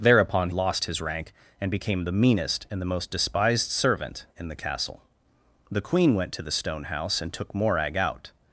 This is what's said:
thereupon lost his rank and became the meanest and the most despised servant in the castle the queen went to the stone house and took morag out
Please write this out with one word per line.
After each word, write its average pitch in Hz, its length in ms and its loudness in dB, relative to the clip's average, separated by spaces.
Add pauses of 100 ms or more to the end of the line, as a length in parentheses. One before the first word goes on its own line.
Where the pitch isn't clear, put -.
thereupon 104 500 6
lost 92 340 0
his 85 160 -4
rank 80 320 -6 (260)
and 98 100 -4
became 95 360 -2
the 87 80 -2
meanest 104 580 2
and 98 100 -4
the 90 100 -2
most 90 200 -4
despised 107 600 0
servant 92 540 -2 (140)
in 87 80 -8
the 78 80 -8
castle - 480 -6 (680)
the 101 120 0
queen 170 340 4
went 92 180 -2
to - 100 -10
the 78 80 -6
stone 78 340 -4
house 78 360 -4
and 80 120 -6
took - 200 -8
morag 87 440 0
out 90 340 -2 (220)